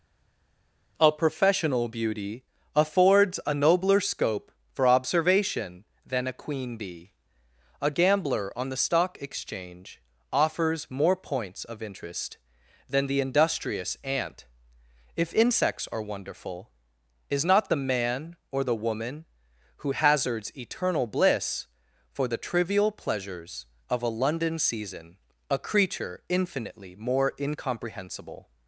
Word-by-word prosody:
A 155 Hz, -1 st, +8 dB
professional 155 Hz, -, +2 dB
beauty 110 Hz, 0 st, -4 dB, 0.3 s
affords 185 Hz, +6 st, +5 dB
a 145 Hz, -, +2 dB
nobler 180 Hz, +7 st, +5 dB
scope 110 Hz, -, -1 dB, 0.2 s
for 130 Hz, -, +2 dB
observation 130 Hz, -, +3 dB, 0.2 s
than 125 Hz, 0 st, -1 dB
a 130 Hz, -, -5 dB
queen 130 Hz, -5 st, -5 dB
bee; 90 Hz, -3 st, -10 dB, 0.7 s
a 145 Hz, -, +3 dB
gambler 150 Hz, -, +2 dB
on 130 Hz, +2 st, -3 dB
the 130 Hz, -, -5 dB
stock 175 Hz, +5 st, +2 dB
exchange 95 Hz, -9 st, -9 dB, 0.3 s
offers 160 Hz, +1 st, +1 dB
more 155 Hz, +8 st, +3 dB
points 125 Hz, -, -5 dB
of 115 Hz, -1 st, -11 dB
interest 90 Hz, -5 st, -7 dB, 0.5 s
than 140 Hz, +1 st, +1 dB
the 140 Hz, 0 st, +1 dB
industrious 140 Hz, -, +1 dB
ant. 135 Hz, -, -3 dB, 0.7 s
If 170 Hz, 0 st, -1 dB
insects 230 Hz, +2 st, +3 dB
are 110 Hz, -1 st, -6 dB
wonderful, 100 Hz, -1 st, -9 dB, 0.6 s
is 140 Hz, +1 st, +1 dB
not 190 Hz, +4 st, +4 dB
the 140 Hz, -4 st, +1 dB
man 130 Hz, +6 st, -1 dB, 0.2 s
or 135 Hz, 0 st, 0 dB
the 120 Hz, -4 st, -1 dB
woman 115 Hz, +8 st, -4 dB, 0.5 s
who 140 Hz, -1 st, -2 dB
hazards 135 Hz, -7 st, +2 dB
eternal 145 Hz, +2 st, -2 dB
bliss 105 Hz, -, +2 dB, 0.5 s
for 135 Hz, -2 st, 0 dB
the 115 Hz, -1 st, -4 dB
trivial 200 Hz, +4 st, +2 dB
pleasures 95 Hz, -, -6 dB, 0.2 s
of 120 Hz, -1 st, -1 dB
a 115 Hz, -1 st, -1 dB
London 160 Hz, +6 st, 0 dB
season 95 Hz, -, -2 dB, 0.3 s
a 140 Hz, -, +2 dB
creature 195 Hz, +7 st, 0 dB
infinitely 125 Hz, -, -3 dB
more 130 Hz, +5 st, 0 dB
incomprehensible? 120 Hz, -, -6 dB
135 Hz, 115 wpm, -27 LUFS, 110-165 Hz, 0.7 s, A